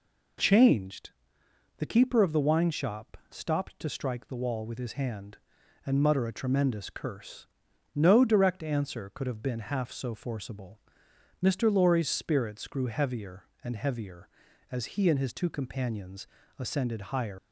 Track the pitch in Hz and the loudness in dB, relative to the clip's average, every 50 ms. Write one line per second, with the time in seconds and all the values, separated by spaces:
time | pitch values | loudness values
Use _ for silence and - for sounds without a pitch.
0 | _ _ _ _ _ _ _ - - - 196 220 254 233 143 104 95 95 - - | _ _ _ _ _ _ _ -4 2 4 8 8 8 8 8 4 0 -6 -12 -14
1 | - - _ _ _ _ _ _ _ _ _ _ _ _ _ _ - - - 226 | -18 -20 _ _ _ _ _ _ _ _ _ _ _ _ _ _ -8 2 4 4
2 | 254 254 - 233 202 165 147 156 139 147 156 165 175 175 151 - - 113 104 107 | 4 4 4 2 2 4 2 2 2 4 2 4 2 0 0 -2 -4 -4 -6 -6
3 | 117 _ - - _ _ - - - - 156 175 196 - _ _ - 147 - - | -10 _ -20 -20 _ _ -18 -10 -4 -2 -2 -2 -2 -6 _ _ -8 -8 -6 -4
4 | - 135 123 120 - _ 131 120 123 123 117 110 110 113 113 113 123 110 - 139 | -4 -4 -4 -4 -8 _ -6 -4 -2 -2 -2 -4 -4 -6 -6 -6 -6 -6 -4 -4
5 | 139 127 110 101 98 101 104 _ _ _ _ _ _ _ _ _ _ 139 135 139 | -2 -2 -4 -6 -10 -12 -16 _ _ _ _ _ _ _ _ _ _ -2 2 2
6 | 147 147 151 139 120 113 110 - - 123 131 139 143 135 113 104 - - _ - | 4 4 2 2 0 -2 -4 -4 -2 0 0 2 2 0 0 -4 -8 -10 _ -8
7 | - 127 101 101 - - - - - _ _ _ _ _ _ _ _ _ _ 147 | -8 -8 -8 -10 -16 -18 -18 -20 -20 _ _ _ _ _ _ _ _ _ _ 4
8 | 151 175 208 247 262 214 226 196 190 190 - _ 160 156 147 143 139 - - 117 | 6 6 8 6 6 6 4 4 4 4 2 _ -4 -2 0 0 0 -2 -6 -10
9 | 98 101 _ - 139 127 120 107 113 135 120 117 104 - 143 131 127 - - - | -10 -10 _ -6 -4 -4 -4 -4 -4 -4 -4 -4 -6 -4 -4 -4 -4 -6 -8 -8
10 | - 120 113 - - 123 113 107 - - 110 101 98 90 107 _ _ _ _ _ | -6 -6 -6 -6 -6 -8 -6 -6 -8 -10 -10 -12 -12 -16 -18 _ _ _ _ _
11 | _ _ _ _ _ _ _ _ - 190 185 - 226 220 202 196 180 180 175 170 | _ _ _ _ _ _ _ _ 0 0 2 4 2 2 4 6 6 6 4 4
12 | 156 - - - - - 156 139 120 107 104 - - - - 139 127 120 107 135 | 2 0 -4 -6 -2 0 0 0 0 -2 -8 -12 -14 -8 -4 -2 -2 -2 0 -2
13 | 147 127 127 113 104 95 92 107 _ _ _ _ - 123 123 101 110 143 123 117 | -2 -2 -2 -6 -6 -8 -12 -14 _ _ _ _ -8 -6 -6 -2 -2 -4 -2 -4
14 | 107 95 90 87 87 _ _ _ _ _ _ _ _ _ 127 123 - - - - | -8 -8 -10 -16 -18 _ _ _ _ _ _ _ _ _ -6 -6 -6 -4 -2 2
15 | 196 175 151 135 135 123 - - 185 175 - - 135 127 - 131 127 123 113 104 | 2 4 4 2 0 -4 -2 -2 -4 -2 -2 -4 -6 -4 -4 -4 -2 -2 -2 -4
16 | 95 90 95 98 - _ _ _ _ _ _ - 127 - - 147 127 120 117 107 | -8 -10 -12 -14 -14 _ _ _ _ _ _ -10 -8 -4 -2 -2 -2 -2 -4 -6
17 | 98 - - 131 120 107 95 95 _ _ | -6 -4 -4 -4 -4 -4 -8 -12 _ _